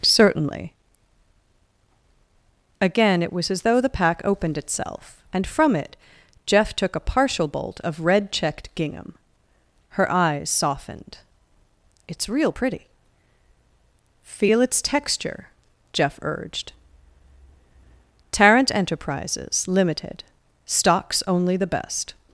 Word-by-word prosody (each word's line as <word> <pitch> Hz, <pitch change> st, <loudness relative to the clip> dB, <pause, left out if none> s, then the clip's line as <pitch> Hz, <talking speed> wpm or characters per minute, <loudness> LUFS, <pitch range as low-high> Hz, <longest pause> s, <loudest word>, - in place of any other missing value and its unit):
"Certainly." 185 Hz, -, +4 dB, 2.1 s
Again 195 Hz, -1 st, +3 dB
it 170 Hz, -, -4 dB
was 175 Hz, 0 st, -2 dB
as 185 Hz, -2 st, -3 dB
though 235 Hz, +2 st, +3 dB
the 270 Hz, -, +1 dB
pack 165 Hz, -4 st, 0 dB
opened 175 Hz, -6 st, -2 dB
itself, 145 Hz, -, -7 dB, 0.2 s
and 185 Hz, 0 st, -2 dB
from 315 Hz, -1 st, +3 dB
it -, -, -7 dB, 0.5 s
Jeff 210 Hz, +1 st, +3 dB
took 190 Hz, -3 st, -2 dB
a -, -, -4 dB
partial 255 Hz, -, 0 dB
bolt 145 Hz, -, -9 dB
of 170 Hz, -1 st, -6 dB
red 195 Hz, +4 st, +2 dB
checked 155 Hz, -3 st, -4 dB
gingham. 160 Hz, -4 st, -7 dB, 0.8 s
Her -, -, +1 dB
eyes 165 Hz, -5 st, +1 dB
softened. 140 Hz, -3 st, -2 dB, 0.9 s
"It's 170 Hz, +2 st, -5 dB
real 275 Hz, +3 st, +1 dB
pretty." 255 Hz, +1 st, -5 dB, 1.4 s
"Feel 220 Hz, +2 st, +2 dB
its 255 Hz, -, +3 dB
texture," 285 Hz, -1 st, -2 dB, 0.4 s
Jeff -, -, 0 dB
urged. -, -, -7 dB, 1.6 s
"Tarrant 220 Hz, +6 st, +7 dB
Enterprises, 165 Hz, -7 st, -2 dB
Limited, 185 Hz, -4 st, -1 dB, 0.4 s
stocks -, -, +3 dB
only 180 Hz, -1 st, +1 dB
the 195 Hz, -1 st, -2 dB
best. -, -, -4 dB
190 Hz, 105 wpm, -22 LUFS, 165-220 Hz, 2.1 s, Tarrant